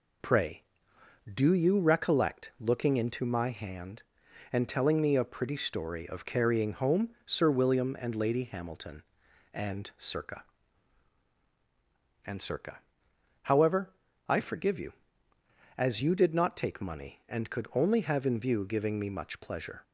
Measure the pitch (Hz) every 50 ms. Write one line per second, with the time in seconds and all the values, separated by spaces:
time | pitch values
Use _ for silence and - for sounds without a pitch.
0 | _ _ _ _ - - 135 107 87 80 85 - _ _ _ _ _ _ _ _
1 | - - - _ _ - 98 98 135 156 190 185 160 180 196 208 175 160 156 -
2 | - - 160 131 104 82 - - - - _ _ 113 110 120 - - 147 139 123
3 | 113 120 - - 131 120 120 120 117 127 117 - 113 92 92 90 87 92 104 -
4 | - _ _ _ _ _ - - - - - 123 123 - - 139 127 151 160 156
5 | 156 147 143 131 120 - - - 127 117 147 - - - - 101 80 82 85 82
6 | 85 - - 92 - - - 123 117 117 117 110 107 107 101 - 131 135 156 190
7 | 226 226 - _ _ - - - 170 156 139 127 127 127 131 127 127 131 135 -
8 | - 120 113 107 110 110 117 127 127 - - 90 85 85 80 - - 82 73 78
9 | - _ _ _ _ _ _ _ _ _ - 104 104 101 95 98 98 - _ _
10 | - - - 82 - - - - - _ _ _ _ _ _ _ _ _ _ _
11 | _ _ _ _ _ _ _ _ _ _ _ _ _ _ _ _ _ _ _ _
12 | _ _ _ _ - - 101 98 - - 82 - - - - - _ _ _ _
13 | _ _ _ _ _ _ _ _ _ - 139 143 160 160 175 190 196 - _ _
14 | _ _ _ _ _ - 135 - - - - 170 - 196 190 131 73 67 - _
15 | _ _ _ _ _ _ _ _ _ _ _ _ - - - - 127 131 110 -
16 | 131 156 185 180 190 170 156 165 170 - - - - 101 - - 101 90 80 73
17 | 69 71 - _ _ - 117 117 113 - - 123 107 - - 123 151 196 226 233
18 | 165 139 147 143 131 135 120 110 107 131 120 104 98 95 110 107 101 107 107 104
19 | 101 101 98 87 78 - - - - - 92 82 - - - - - _